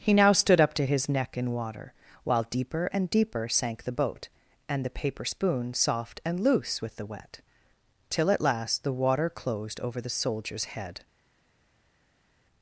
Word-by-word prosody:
He 210 -2 +4
now 200 0 +9
stood 185 -2 +6
up 155 -1 +6
to 145 -3 0
his 140 0 +1
neck 135 -3 -2
in 125 0 -2
water, 115 -3 -7 0.3
while 120 -2 +2
deeper 130 +9 -2
and 195 -2 0
deeper 220 - +1
sank 115 -1 0
the 125 - -4
boat, 120 - -3 0.4
and 140 -3 -2
the 130 - -3
paper 135 +1 -5
spoon 125 -10 -2
soft 115 -1 0
and 170 +2 -2
loose 250 - +2
with 110 -1 -8
the 105 - -8
wet, 105 -1 -13 0.7
till 160 +5 +2
at 200 - +2
last 115 -6 0
the 140 - 0
water 130 +5 +1
closed 110 -9 -6
over 120 0 -5
the 125 - -8
soldier's 110 -2 -2
head. - - -10
130 Hz, 170 wpm, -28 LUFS, 115-165 Hz, 0.7 s, now